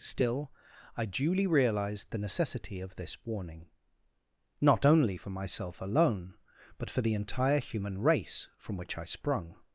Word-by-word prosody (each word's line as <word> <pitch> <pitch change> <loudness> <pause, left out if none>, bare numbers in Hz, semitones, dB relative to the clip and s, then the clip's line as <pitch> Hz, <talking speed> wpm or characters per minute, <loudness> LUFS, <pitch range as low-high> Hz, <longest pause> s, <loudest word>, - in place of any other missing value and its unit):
Still 130 +3 +3 0.5
I 115 - -1
duly 160 - +1
realized 105 - +1
the - - -5
necessity 105 - 0
of 95 0 -10
this 90 -1 -5
warning; 85 -7 -8 0.9
not 145 -1 +5
only 140 - +5
for 95 +3 -9
myself 95 -2 0
alone, 100 - +1 0.4
but - - -7
for - - -1
the 115 -2 0
entire 130 +7 +1
human 100 -5 -6
race - - +2
from 100 - -8
which 90 -2 -4
I 80 - -8
sprung. 95 - -2
105 Hz, 150 wpm, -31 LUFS, 95-135 Hz, 0.9 s, not